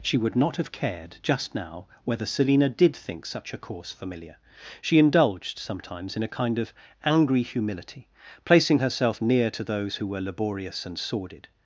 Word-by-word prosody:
She 135 - +1
would 115 -1 -1
not 130 +7 +2
have 170 - -4
cared 85 - -6
just - - -1
now - - -8 0.2
whether 115 -2 -2
Selina 140 +3 +4
did 155 +5 +4
think 80 - -11
such - - -8
a - - -7
course 85 -1 -11
familiar: 85 -4 -12 0.4
she 165 - +3
indulged 150 - +4
sometimes 90 +2 -8
in 110 - -2
a 110 - -7
kind 120 -2 -1
of 115 - -3 0.3
angry 150 -5 +4
humility, 105 -7 -6 0.4
placing 160 -4 +6
herself 125 -3 0
near 115 0 +3
to - - -6
those 100 -2 -3
who 105 - -5
were 100 -1 -5
laborious 95 0 -5
and 85 -2 -11
sordid. 100 -1 -6
115 Hz, 175 wpm, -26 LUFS, 95-135 Hz, 0.4 s, placing